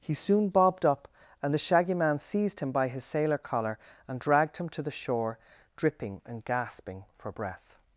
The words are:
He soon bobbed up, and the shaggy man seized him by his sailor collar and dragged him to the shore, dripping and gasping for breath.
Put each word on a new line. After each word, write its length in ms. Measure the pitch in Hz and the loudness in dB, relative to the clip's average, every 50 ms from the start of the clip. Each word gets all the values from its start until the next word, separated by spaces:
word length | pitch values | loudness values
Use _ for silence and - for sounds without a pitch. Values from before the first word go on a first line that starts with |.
He 140 | _ - 151 | _ -4 -4
soon 340 | - - - 202 208 214 196 | -2 2 2 2 2 2 4
bobbed 360 | 180 196 185 185 180 - - | 4 6 6 6 4 4 2
up, 220 | 151 139 - - - _ _ - - - _ - | 2 2 2 -4 -20 _ _ -20 -20 -12 _ -2
and 100 | 143 147 | -2 0
the 60 | 147 | 0
shaggy 340 | - - 180 170 175 180 185 | 2 4 4 4 4 2 0
man 240 | 175 165 156 147 | 2 2 2 2
seized 420 | 143 - - - 208 208 202 - - | 0 -4 -4 -2 0 0 -2 -2 -4
him 120 | 147 135 | -6 -2
by 160 | 131 139 131 | 0 0 0
his 180 | 127 123 131 - | 0 -2 -8 -10
sailor 320 | - - 151 151 151 151 | -4 -2 0 0 0 0
collar 400 | 139 - - - 117 110 110 110 _ - - - _ _ | -2 -2 -2 -2 -2 -2 -2 -6 _ -12 -20 -20 _ _
and 120 | - 127 123 | -10 -10 -6
dragged 380 | - 147 147 147 156 156 - | 2 4 4 4 4 2 -2
him 100 | - 175 165 | -8 -8 -6
to 120 | - - | -6 -6
the 100 | 143 151 | -8 -6
shore, 460 | - - - - 123 117 113 113 113 _ _ - - - _ _ _ | -8 -6 -4 -2 0 0 0 -2 -4 _ _ -20 -20 -20 _ _ _
dripping 460 | - - 156 - - 127 101 98 95 _ | 0 0 0 0 0 -10 -10 -10 -12 _
and 180 | - 120 113 - | -14 -14 -10 -4
gasping 600 | - 123 123 120 107 - - _ 98 95 95 98 _ _ | -2 -2 -2 -2 -6 -10 -12 _ -12 -14 -14 -16 _ _
for 160 | _ - 107 | _ -12 -12
breath. 500 | 92 - 110 95 90 - _ _ - _ _ _ _ | -8 -6 -8 -8 -8 -12 _ _ -20 _ _ _ _